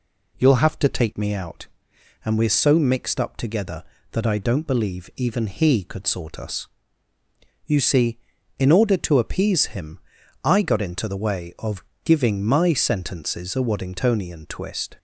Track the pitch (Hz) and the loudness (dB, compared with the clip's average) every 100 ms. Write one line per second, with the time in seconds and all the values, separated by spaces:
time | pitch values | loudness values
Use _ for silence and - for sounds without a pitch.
0 | _ _ _ - 127 123 156 - 139 - | _ _ _ 2 4 6 2 2 -2 2
1 | 113 - 104 101 85 - - _ _ _ | -2 0 -4 -4 -6 -10 -18 _ _ _
2 | _ _ 110 110 113 - 147 160 135 127 | _ _ -2 0 2 2 4 4 2 0
3 | - - 117 - 113 107 98 80 - _ | -4 -6 -6 -6 -4 -4 -4 -8 -12 _
4 | _ 113 110 107 107 131 160 123 104 90 | _ -2 0 0 0 0 0 0 0 -4
5 | - - 123 117 110 - 156 117 90 95 | -10 -4 -2 0 -4 2 2 2 0 -8
6 | - 92 80 - - - - _ _ _ | -6 -6 -8 -10 -10 -10 -12 _ _ _
7 | _ _ _ _ _ _ - 147 - 131 | _ _ _ _ _ _ -2 0 2 2
8 | 120 - _ _ _ - 135 175 214 190 | 2 -2 _ _ _ 0 4 6 6 2
9 | - 139 110 - 208 185 - 95 78 80 | 2 2 2 0 2 0 -2 -6 -8 -12
10 | _ _ _ _ 131 190 185 107 92 90 | _ _ _ _ 2 2 2 0 0 -4
11 | 107 95 107 95 85 - 113 101 _ _ | -4 -2 -2 -4 -6 -6 -6 -6 _ _
12 | - 160 120 101 104 143 180 156 - 101 | 2 2 4 0 0 2 2 0 0 -2
13 | 90 87 73 87 90 131 123 101 92 92 | -4 -8 -8 -8 -6 -4 -2 -2 -4 -2
14 | 123 113 90 82 80 - 82 - - - | 0 0 -4 -10 -12 -10 -10 -8 -12 -12